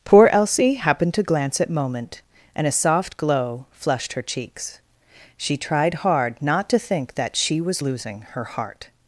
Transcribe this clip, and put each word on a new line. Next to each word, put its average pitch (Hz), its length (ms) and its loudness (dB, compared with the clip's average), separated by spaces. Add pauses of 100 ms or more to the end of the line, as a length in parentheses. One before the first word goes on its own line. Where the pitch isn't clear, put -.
Poor 208 300 10
Elsie 254 420 2
happened 170 380 0
to 214 100 0
glance 147 380 0
at - 80 0
moment, 131 520 -4 (340)
and 151 120 0
a 139 40 0
soft 170 460 0
glow 131 480 -2 (120)
flushed - 360 -4
her 131 80 -6
cheeks. - 580 -10 (580)
She - 200 -4
tried 156 480 -2
hard 131 360 0
not 147 280 -2
to 240 100 2
think 151 360 -6
that 120 200 -6
she 156 260 -2
was 175 220 -4
losing 117 420 -6 (100)
her 120 120 -8
heart. - 440 -10 (180)